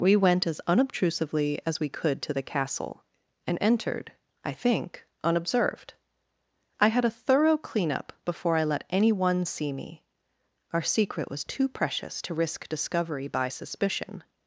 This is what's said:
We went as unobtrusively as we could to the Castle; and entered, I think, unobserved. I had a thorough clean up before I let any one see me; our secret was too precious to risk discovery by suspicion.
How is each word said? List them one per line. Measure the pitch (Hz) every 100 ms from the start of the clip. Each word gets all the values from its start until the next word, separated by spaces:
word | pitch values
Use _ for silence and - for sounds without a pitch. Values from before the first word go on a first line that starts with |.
We | 185
went | 202 190 180 175
as | 151
unobtrusively | - 185 269 - 175 - 151 151 147 143
as | - 156
we | 147
could | - 156 139
to | -
the | 139
Castle; | 135 143 135 - - - _ _ _ _
and | - 175
entered, | 214 233 - - - _ _ _
I | -
think, | 139 240 185 - - _ _
unobserved. | 170 170 170 247 190 - - _ _ _ _ _ _ _ _ _
I | 214
had | 226
a | 233
thorough | - - 262 311 311
clean | - 214 165
up | 135 - _
before | - 170 170
I | 165
let | 156 147 -
any | 190 220
one | 202 185 180
see | 180 - 147
me; | 135 139 156 _ _ _ _ _ _ _
our | 170
secret | 156 - 208 - -
was | 147
too | - - 262
precious | - 143 - - -
to | -
risk | 160 160 - -
discovery | 156 - 170 170 139 139
by | 131 127
suspicion. | - - - 196 - - 160 - _